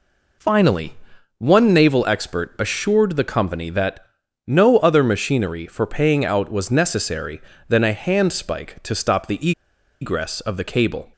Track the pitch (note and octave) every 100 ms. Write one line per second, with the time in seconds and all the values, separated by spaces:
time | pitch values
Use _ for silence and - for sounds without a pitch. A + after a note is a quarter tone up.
0 | _ _ _ _ - G#3 E3+ F2 D2+ -
1 | - - _ _ A#2 G3+ A#3 E3+ D#3 C3
2 | B2 G#2 - F2 F2 - G#2+ - - G#3+
3 | G#3+ D3 C3 A#2+ F#2+ E2 E2 F#2 F#2+ -
4 | _ _ _ _ - D3 A3 A#3+ E3 D#3
5 | B2+ G2 - C3+ F2+ E2+ E2 - A2 -
6 | D3+ C#3+ G2+ G2+ G2 G#2+ F#2+ C3 E3+ G#2+
7 | - D#2+ D#2 D#2 - - - A2+ A2 G#2+
8 | - G3 F#3+ - - D#2 D#2 - - G#2
9 | - G2 - G2+ D#3+ E3+ _ _ _ _
10 | C3+ E2 D#2 - - F#2+ F2 B2+ A2 D#2
11 | -